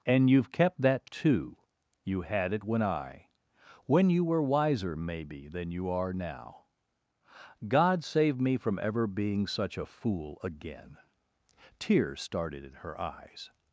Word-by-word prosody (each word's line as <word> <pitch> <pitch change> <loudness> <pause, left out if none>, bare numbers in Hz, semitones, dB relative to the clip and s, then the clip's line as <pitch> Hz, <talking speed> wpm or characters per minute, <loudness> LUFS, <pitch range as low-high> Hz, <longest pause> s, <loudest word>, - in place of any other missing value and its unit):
"And 130 +1 +6
you've 135 -2 +6
kept 175 -3 +2
that, 130 -1 +3
too, - - 0 0.5
you 95 -1 -3
had 90 +3 -2
it 105 -1 -3
when 115 +2 0
I" 100 -5 -4 0.6
"When 175 +8 +6
you 175 0 +4
were 165 -1 +2
wiser 140 - +1
maybe 80 -3 -8
than 85 +2 -7
you 90 +1 -5
are 90 +1 -2
now." 90 -3 -9 1.0
"God 175 - +4
save 155 -3 +2
me 130 0 +2
from 110 -4 -2
ever 115 +2 -1
being 100 0 -2
such - - -3
a - - -5
fool 80 -10 -6
again." 80 -6 -11 0.8
Tears 70 - +1
started 75 -5 -6
in 65 - -19
her - - -12
eyes. - - -10
105 Hz, 150 wpm, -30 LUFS, 85-135 Hz, 1.0 s, And